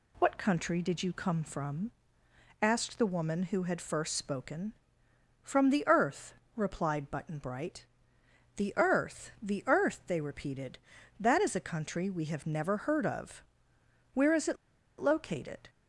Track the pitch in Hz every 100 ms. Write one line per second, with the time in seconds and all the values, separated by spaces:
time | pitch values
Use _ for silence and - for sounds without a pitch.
0 | _ - 359 - - 165 - 175 175 165
1 | 185 - 190 165 151 151 143 143 220 _
2 | _ _ _ _ _ _ 214 233 - -
3 | 220 180 160 160 180 196 175 170 - 156
4 | 160 - - 135 - 151 208 - _ _
5 | _ _ _ _ - 277 269 285 - 320
6 | 151 - - - _ - 202 - 165 151
7 | 143 143 - 147 131 127 170 - - _
8 | _ _ _ _ _ - 202 - 359 240
9 | - - - - 202 202 - 339 285 -
10 | - 175 147 - 147 131 131 - _ -
11 | - - 214 311 415 185 - 160 151 170
12 | 190 175 156 156 - 156 156 208 - 302
13 | 190 120 - - _ _ _ _ _ _
14 | _ - 285 320 339 - _ _ _ -
15 | 277 311 - 147 - - - _